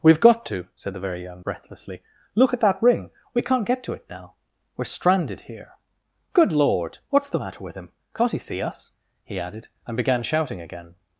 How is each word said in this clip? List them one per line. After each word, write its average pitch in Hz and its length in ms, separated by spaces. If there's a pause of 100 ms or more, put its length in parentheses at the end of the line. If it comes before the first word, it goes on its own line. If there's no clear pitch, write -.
"We've 160 180
got 226 280
to," 92 280
said - 180
the 95 60
Very 90 240
Young 90 200
Breathlessly. - 580 (340)
"Look 254 180
at 240 60
that 196 220
ring. 202 280 (240)
We 240 80
can't 247 240
get 254 180
to 104 100
it - 160
now. 92 240 (440)
We're 127 60
stranded 165 580
here. 110 300 (640)
Good 285 180
Lord! 110 480 (100)
What's 277 200
the 156 100
matter 101 240
with 90 120
him 90 140 (260)
can't 233 160
he 147 60
see 95 240
us?" - 320 (320)
he 98 120
added, 90 300 (180)
and 117 120
began 123 240
shouting 135 400
again. 85 340 (240)